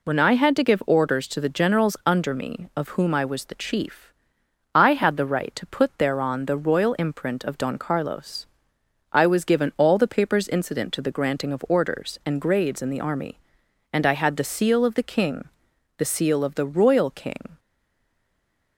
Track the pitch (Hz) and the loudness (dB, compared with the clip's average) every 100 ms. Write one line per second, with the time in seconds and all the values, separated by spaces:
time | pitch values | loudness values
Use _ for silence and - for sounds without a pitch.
0 | - 151 160 247 294 285 254 196 - 160 | 0 2 4 4 4 4 2 2 4 2
1 | 156 131 - - 143 139 175 214 220 - | 4 0 -2 -4 -4 0 2 2 0 0
2 | 165 180 156 131 - - 180 - 147 - | 0 2 0 -4 -8 -10 -10 -8 -6 -2
3 | 180 147 135 135 - - - 220 - - | 0 0 -2 -6 -10 -12 -6 -4 -4 -10
4 | _ _ _ _ _ _ _ 156 220 285 | _ _ _ _ _ _ _ 4 6 6
5 | 170 147 139 135 - - - - 277 - | 2 2 0 -2 -2 -10 -14 0 0 2
6 | 143 135 131 127 135 143 151 165 220 - | 0 0 -2 -4 -4 -2 0 0 0 -2
7 | 165 - 131 123 117 139 131 143 - 170 | -4 -4 -8 -6 -8 -6 -6 -6 -4 -2
8 | 151 - - - - _ _ _ _ _ | -2 -8 -10 -14 -14 _ _ _ _ _
9 | _ 143 170 180 165 165 147 - 151 196 | _ 2 4 2 2 0 0 2 2 4
10 | 240 - 202 208 202 180 - - - - | 2 0 0 -2 0 -4 -2 -6 -6 -6
11 | 139 139 135 139 143 139 - 175 160 - | -6 -2 -4 -2 -6 -6 0 0 0 -6
12 | - - - 143 156 196 160 - 131 139 | -10 -10 -6 -2 0 0 0 -4 -6 -4
13 | 151 143 - - _ _ _ _ _ 151 | -4 -4 -8 -14 _ _ _ _ _ 0
14 | 147 143 151 147 139 - 214 233 240 226 | 0 2 0 0 -6 -2 0 2 2 0
15 | - - 175 - - _ _ _ _ _ | -2 -2 -2 -4 -14 _ _ _ _ _
16 | 151 - 160 147 143 143 143 156 226 269 | -4 0 0 2 0 -2 -2 4 4 4
17 | 143 - - - - - _ _ _ _ | 2 -4 -12 -12 -16 -20 _ _ _ _
18 | _ _ _ _ _ _ _ | _ _ _ _ _ _ _